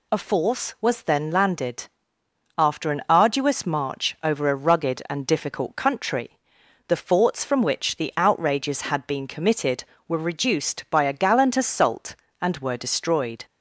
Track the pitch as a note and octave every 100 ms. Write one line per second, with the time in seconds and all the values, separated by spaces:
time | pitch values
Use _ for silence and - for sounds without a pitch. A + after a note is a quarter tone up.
0 | _ G#3+ - F#3+ F3 B3+ - - A#3 A#3+
1 | - D3 D3+ F3 G3 F3 B2 B2 - _
2 | _ _ _ _ _ - D3+ - D#3 D3
3 | - E3 A3 C#4 C4+ C4+ F#3 D#3 C3+ -
4 | - - D#3 D3 D3 C#3 D3 E3+ C3+ B2+
5 | - C#3+ C3+ D#3 C#3+ - C3 - C4+ C#4+
6 | - C3 A#2+ _ _ _ _ _ - E3+
7 | - F3+ A#3 - - C#4 F3+ - - -
8 | D#3+ - G3 - D#3+ C#3+ D3 C#3 - C#3+
9 | - C#3 C3+ - F#3 A3+ C#3+ B2+ - _
10 | - E3 E3 E3 B3+ D#3+ - - - D#3
11 | C#3 C#3 F#3+ A#3 C4+ B3+ B3 - C3+ -
12 | - - _ _ F3+ D3 C3 B2 B2 -
13 | - D#3+ A#2+ A2+ - _